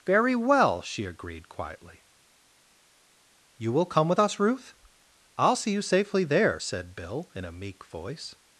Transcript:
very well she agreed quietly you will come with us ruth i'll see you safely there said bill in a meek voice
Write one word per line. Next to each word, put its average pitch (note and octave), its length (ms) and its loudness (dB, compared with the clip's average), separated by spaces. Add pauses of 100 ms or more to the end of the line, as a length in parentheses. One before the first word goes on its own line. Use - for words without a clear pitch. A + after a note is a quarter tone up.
very A3+ 300 4
well A#3 460 4
she - 240 -6
agreed E2+ 440 -12
quietly E2+ 520 -12 (1600)
you A2+ 140 -2
will D#3+ 140 2
come D#3+ 240 2
with F3+ 100 2
us G#3 220 2
ruth A3+ 340 0 (640)
i'll F3+ 200 4
see A3 160 -4
you G3+ 100 -2
safely F#3+ 420 2
there D3 360 2
said F2+ 380 -8
bill G#2+ 380 -10
in F2+ 120 -8
a F2 160 -12
meek G2 240 -12
voice G2 500 -12 (240)